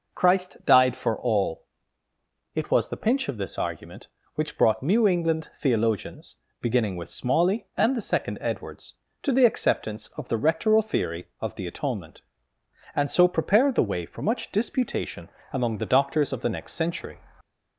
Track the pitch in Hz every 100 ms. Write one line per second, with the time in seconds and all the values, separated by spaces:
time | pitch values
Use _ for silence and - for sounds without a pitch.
0 | _ - 185 190 - - - 127 131 113
1 | 117 110 123 107 90 80 _ _ _ _
2 | _ _ _ _ _ - 147 123 - 113
3 | 220 269 - 113 95 - 87 85 85 90
4 | - _ _ - 156 - 117 - 139 226
5 | 214 175 165 160 - _ 135 113 113 104
6 | 87 87 - - _ _ 120 120 107 90
7 | 85 - 123 143 175 226 _ - 233 254
8 | - - - 104 131 107 80 73 - _
9 | _ _ - 254 240 - - 117 - 107
10 | - - 135 113 143 160 220 220 - 120
11 | 85 82 - _ 110 - 90 - 143 110
12 | 80 - _ _ _ _ _ _ - -
13 | 143 - 180 170 - 214 277 214 107 90
14 | 85 - 151 247 - 196 247 - - 110
15 | 90 - 87 _ - 131 120 104 104 131
16 | 135 156 139 127 120 85 - - 170 -
17 | 82 76 - _ _ _ _